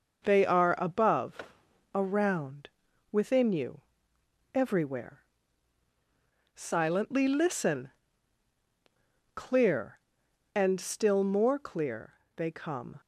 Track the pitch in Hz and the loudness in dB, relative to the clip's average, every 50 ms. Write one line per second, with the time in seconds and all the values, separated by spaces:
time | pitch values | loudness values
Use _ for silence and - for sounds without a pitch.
0 | _ _ _ _ - 208 202 196 196 - 180 180 180 175 - - 175 175 170 - | _ _ _ _ 0 2 4 4 4 4 4 2 4 2 0 -2 -4 -4 0 2
1 | 220 208 165 131 113 - - - - - - _ _ _ _ _ _ _ - 196 | 2 2 2 0 -2 -6 -12 -16 -18 -18 -20 _ _ _ _ _ _ _ -4 -4
2 | 196 190 196 208 208 202 190 165 143 135 139 143 - - _ _ _ _ _ _ | -2 0 0 0 0 0 0 -2 -6 -8 -12 -16 -20 -20 _ _ _ _ _ _
3 | _ _ - 208 208 - 262 262 247 226 190 156 123 123 - - _ _ _ _ | _ _ -2 -2 0 2 2 2 2 2 0 -2 -2 -6 -8 -14 _ _ _ _
4 | _ _ _ _ _ _ _ _ _ _ - 262 262 247 220 175 156 135 139 123 | _ _ _ _ _ _ _ _ _ _ -2 -2 -2 0 0 -2 0 -2 -6 -8
5 | 113 - 139 - _ _ _ _ _ _ _ _ _ _ _ _ _ _ _ _ | -10 -12 -20 -20 _ _ _ _ _ _ _ _ _ _ _ _ _ _ _ _
6 | _ _ _ _ _ _ _ _ _ _ _ - - - 202 170 160 160 170 190 | _ _ _ _ _ _ _ _ _ _ _ -18 -8 -2 0 0 0 2 0 -2
7 | 214 - - 269 269 269 277 285 330 349 - - - 190 151 127 131 135 _ _ | -2 -2 0 0 2 2 2 2 0 0 0 0 -2 -2 -2 -2 -8 -14 _ _
8 | _ _ _ _ _ _ _ _ _ _ _ _ _ _ _ _ _ _ _ _ | _ _ _ _ _ _ _ _ _ _ _ _ _ _ _ _ _ _ _ _
9 | _ _ _ _ _ _ _ - - - 254 262 247 202 156 113 101 - - _ | _ _ _ _ _ _ _ -18 -6 0 2 4 4 4 2 0 -4 -8 -14 _
10 | _ _ _ _ _ _ _ _ _ _ _ 208 190 190 190 185 - - - - | _ _ _ _ _ _ _ _ _ _ _ 2 2 2 2 0 -4 -10 -4 0
11 | 226 208 202 196 196 196 196 202 220 247 277 285 _ - - 175 151 135 113 107 | 2 2 2 2 2 0 2 2 2 2 0 -2 _ -10 -6 -4 -4 -4 -6 -10
12 | - - _ _ _ _ _ - 165 165 160 - - 165 147 123 120 117 127 135 | -12 -18 _ _ _ _ _ -6 -6 -6 -6 -8 -10 -8 -8 -8 -8 -12 -16 -18
13 | _ | _